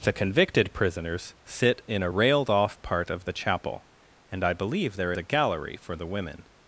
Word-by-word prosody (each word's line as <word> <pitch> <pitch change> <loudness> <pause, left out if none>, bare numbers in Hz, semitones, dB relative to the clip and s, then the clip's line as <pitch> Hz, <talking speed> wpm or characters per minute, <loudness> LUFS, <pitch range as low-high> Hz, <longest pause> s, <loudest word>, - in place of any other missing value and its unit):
The - - +2
convicted 95 -2 +3
prisoners 85 +1 -3
sit 125 -1 +2
in 105 -4 -1
a 90 - 0
railed 125 +9 +4
off 100 -1 +2
part 85 -1 -2
of 90 0 -6
the - - -4
chapel, - - -3 0.5
and 95 -1 -3
I 90 - +3
believe 170 - -2
there 90 -2 -2
a 85 - -4
gallery - - 0
for - - -8
the 85 - -9
women. 90 -2 -7
95 Hz, 190 wpm, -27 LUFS, 90-105 Hz, 0.5 s, railed